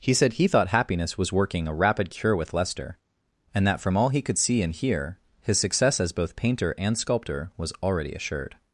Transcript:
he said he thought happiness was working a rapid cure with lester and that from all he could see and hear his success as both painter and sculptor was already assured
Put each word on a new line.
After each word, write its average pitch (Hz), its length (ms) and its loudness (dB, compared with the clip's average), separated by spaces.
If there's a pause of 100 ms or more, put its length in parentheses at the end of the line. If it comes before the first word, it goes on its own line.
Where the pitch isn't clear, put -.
he 127 140 2
said 127 180 4
he 180 140 2
thought 101 220 4
happiness 92 460 0
was 92 160 0
working 92 360 0
a 78 80 -4
rapid 98 340 2
cure 110 260 0
with 82 200 -4
lester 85 420 -4 (560)
and 98 140 4
that 92 120 2
from 92 160 0
all 113 140 4
he 135 140 0
could 104 160 -2
see 120 240 2
and 82 120 -2
hear 87 460 -4 (220)
his - 180 0
success 127 400 2
as 87 140 0
both 85 220 -2
painter 117 420 0
and 107 200 0
sculptor 87 600 -4
was 85 240 -6
already 87 320 -2
assured 71 420 -8 (180)